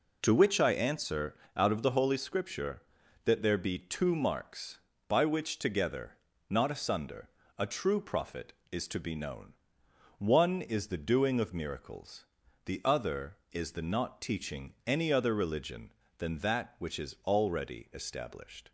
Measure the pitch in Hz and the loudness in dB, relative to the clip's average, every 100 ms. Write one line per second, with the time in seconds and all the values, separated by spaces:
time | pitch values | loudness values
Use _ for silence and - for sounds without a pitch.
0 | _ _ - 117 196 196 139 - 123 151 | _ _ 4 8 6 6 4 4 0 -2
1 | - 78 76 - - - 101 107 127 127 | -4 -4 -4 -8 -10 2 2 4 2 2
2 | 135 135 - 185 180 - 71 67 _ _ | 2 0 -2 -6 -6 -6 -6 -8 _ _
3 | _ _ - 113 107 104 95 90 - - | _ _ 2 4 4 2 2 -2 -6 0
4 | 180 165 117 71 - - - - _ _ | 0 2 0 -2 -8 -14 -14 -16 _ _
5 | _ 107 151 156 156 - 127 98 87 67 | _ 2 4 0 -4 -4 -2 0 0 -2
6 | 55 - _ _ _ 107 139 143 - 95 | -10 -16 _ _ _ 0 0 -2 -2 -2
7 | 69 53 - _ _ - 107 - 190 202 | -4 -10 -16 _ _ -6 -4 0 0 0
8 | 202 82 69 65 57 _ _ 90 - 92 | 0 -2 -2 -10 -12 _ _ -8 -4 -6
9 | 82 80 73 57 50 - _ _ _ _ | -4 -4 -6 -8 -14 -20 _ _ _ _
10 | - _ 101 139 175 185 - 110 - 87 | -20 _ 4 6 6 0 -2 -4 -2 -6
11 | 76 127 135 123 104 87 76 67 - 50 | 2 4 4 2 0 -2 -4 -6 -10 -14
12 | - - _ _ _ _ - 95 127 147 | -14 -20 _ _ _ _ -6 -2 2 2
13 | 101 69 69 - _ 85 80 85 82 107 | 0 -4 -8 -14 _ -6 -4 -4 -2 -2
14 | 123 - - 101 - 69 67 _ - 143 | -4 -8 -4 -4 -4 -10 -12 _ -4 -2
15 | 165 135 120 107 87 76 - 58 53 _ | 2 2 2 0 0 -2 -6 -12 -16 _
16 | _ _ 82 80 101 120 - _ 85 - | _ _ -4 -2 0 -2 -4 _ -8 -6
17 | 71 - - 104 104 80 64 58 - - | -8 -6 2 2 2 0 -4 -8 -12 -12
18 | - 67 60 - - - - | -10 -8 -10 -12 -16 -20 -18